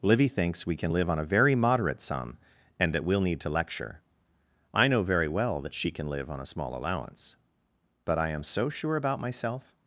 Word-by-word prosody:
Livy 115 +8 +6
thinks 85 -7 -1
we 85 - -1
can 80 +1 -2
live 90 0 +1
on 80 -2 +1
a 75 - -2
very 130 - +6
moderate 120 0 +3
sum - - -6 0.4
and 85 -3 +2
that 80 - 0
we'll 95 +3 +2
need 90 -3 0
to - - -4
lecture. 80 +2 -4 0.7
I 115 +5 +7
know 125 -5 +4
very 90 -4 +2
well 75 - -1
that - - -9
she - - -1
can 75 - -7
live 70 -2 -5
on 70 -3 -7
a 65 - -9
small 65 -1 -6
allowance, 65 - -6 0.7
but 85 - +1
I 80 0 0
am 75 -1 -5
so 75 - 0
sure 155 +1 -2
about 140 -2 -1
myself. 125 +1 -5
85 Hz, 215 wpm, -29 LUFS, 75-120 Hz, 0.7 s, I